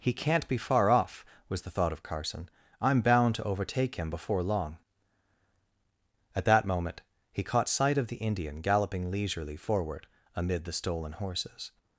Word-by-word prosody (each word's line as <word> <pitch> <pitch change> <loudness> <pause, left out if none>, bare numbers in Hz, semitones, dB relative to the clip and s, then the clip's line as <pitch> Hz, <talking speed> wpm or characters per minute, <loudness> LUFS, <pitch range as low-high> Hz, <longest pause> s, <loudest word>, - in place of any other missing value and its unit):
"He 125 - +2
can't 155 +4 +1
be 130 - 0
far 110 - +4
off," - - +3 0.2
was - - -2
the - - -11
thought - - 0
of - - -11
Carson, 80 +2 -6 0.3
"I'm 130 -1 +4
bound 120 0 +6
to 110 - -4
overtake 105 +6 -1
him 80 -2 -4
before 85 +4 -2
long." 90 -4 -2 1.6
At - - -3
that 110 0 +7
moment, 90 -3 -3 0.3
he - - -3
caught - - +2
sight 140 +1 +4
of 125 -5 +1
the 120 - -7
Indian 85 -10 -4
galloping 100 -2 +1
leisurely 90 -7 -3
forward, 90 -4 -3 0.3
amid 90 -1 -2
the 85 - -8
stolen 80 -2 -2
horses. 90 +1 -5
95 Hz, 165 wpm, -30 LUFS, 85-110 Hz, 1.6 s, that